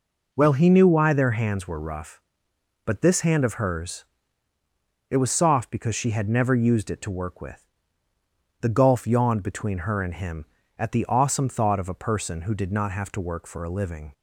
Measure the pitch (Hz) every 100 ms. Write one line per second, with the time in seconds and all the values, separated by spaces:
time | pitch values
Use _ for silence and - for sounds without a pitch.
0 | _ _ _ - 151 135 175 185 185 160
1 | 156 139 127 113 110 98 90 78 78 78
2 | 76 - _ _ _ _ _ _ - 107
3 | 165 180 165 160 123 - 101 82 87 -
4 | _ _ _ _ _ _ _ _ _ _
5 | _ 131 127 - 170 139 - 113 117 -
6 | 120 110 104 120 127 127 117 117 101 85
7 | - 92 90 - 69 - _ _ _ _
8 | _ _ _ _ _ _ 120 110 135 127
9 | 113 120 120 110 95 - 107 92 85 104
10 | 90 82 92 80 - _ _ - 110 120
11 | 95 120 139 - 135 - 107 101 92 92
12 | - 104 - 85 87 104 95 104 104 95
13 | 98 - 87 85 - 80 85 95 95 80
14 | 76 -